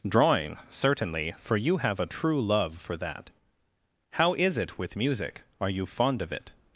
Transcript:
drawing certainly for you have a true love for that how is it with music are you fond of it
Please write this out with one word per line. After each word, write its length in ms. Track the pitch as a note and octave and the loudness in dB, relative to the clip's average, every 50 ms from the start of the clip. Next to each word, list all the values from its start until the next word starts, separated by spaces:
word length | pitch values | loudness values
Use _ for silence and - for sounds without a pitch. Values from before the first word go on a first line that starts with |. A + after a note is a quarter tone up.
| - | -2
drawing 500 | G2+ F#2+ A2+ C#3+ E3 C#3+ F2+ D2 D#2 - - - - | 4 6 6 6 6 4 2 0 -4 -8 -12 -14 -10
certainly 680 | - - - C3+ C#3+ - A2 F2 D#2+ D#2+ D2+ E2 E2+ | -4 0 2 2 2 2 -2 -2 -2 -2 -4 -4 -6
for 200 | - - - A2+ | -10 -2 0 0
you 200 | G#2 G#2+ D3+ F#3 | 2 2 0 0
have 220 | D#3+ B2+ A#2 G2+ G2 | 2 0 0 0 0
a 80 | F2+ | -2
true 340 | - - - - D#3+ D#3 C#3+ | -4 -4 -2 -2 0 0 0
love 340 | A2+ G2+ G#2 G#2+ F#2 D#2+ D#2+ | 2 2 2 2 2 0 -4
for 220 | E2+ - - F2 | -12 -8 -8 -6
that 320 | D#2+ F2+ E2 D2 - - - _ _ _ _ _ _ _ _ _ _ _ _ _ _ _ _ - | -6 -4 -8 -8 -8 -14 -18 _ _ _ _ _ _ _ _ _ _ _ _ _ _ _ _ 0
how 200 | - E3 F3 F3+ | 2 2 2 2
is 240 | - F3 F#3+ E3 | 2 0 0 2
it 220 | A#2+ F2+ E2 - - | 0 -2 -4 -4 -6
with 160 | F#2 - - | -6 -6 -2
music 480 | G2 A#2 C#3+ C3+ G2+ F2 - - - _ _ _ _ | -2 0 0 0 -2 -4 -6 -8 -12 _ _ _ _
are 100 | G2 G2 | -2 -2
you 160 | F#2+ F#2+ F#2+ | 0 -2 -4
fond 360 | - - - A#2+ C3+ C3+ G#2+ | -4 0 0 2 2 2 -2
of 100 | F2+ D#2+ | -4 -6
it 200 | - - - - - _ _ _ _ | -6 -10 -10 -16 -20 _ _ _ _